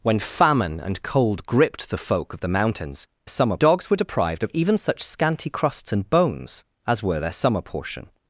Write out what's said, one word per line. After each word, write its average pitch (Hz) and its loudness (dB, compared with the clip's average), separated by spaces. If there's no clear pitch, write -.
When 110 4
famine 107 2
and 92 -6
cold 110 0
gripped - 2
the - -4
folk 90 -2
of - -14
the - -4
mountains, 92 -2
summer 110 0
dogs 160 4
were 202 2
deprived 82 0
of 107 -4
even 175 2
such - -2
scanty 160 -2
crusts - -2
and 101 0
bones 113 0
as 117 0
were 87 0
their 82 -4
summer 107 2
portion. - -10